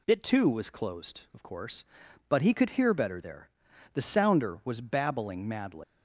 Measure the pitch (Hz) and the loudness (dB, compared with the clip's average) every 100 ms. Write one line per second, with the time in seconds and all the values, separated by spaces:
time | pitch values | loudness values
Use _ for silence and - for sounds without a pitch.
0 | - 214 - 262 196 110 104 - 104 87 | 0 0 4 4 4 2 -6 -6 -6 -6
1 | - - - - - 87 113 - - - | -12 -16 -20 -20 -12 -10 -10 -12 -16 -20
2 | - - _ 139 180 - 254 - 247 175 | -20 -20 _ 2 4 4 2 4 2 2
3 | 107 90 85 73 - _ _ - - - | 0 -4 -10 -16 -20 _ _ -20 -8 -6
4 | - 208 208 180 110 90 127 117 120 139 | 0 4 6 4 2 -6 -6 -6 -2 -2
5 | 143 131 104 92 104 110 98 82 - _ | 0 -2 -4 -6 -6 -6 -8 -12 -18 _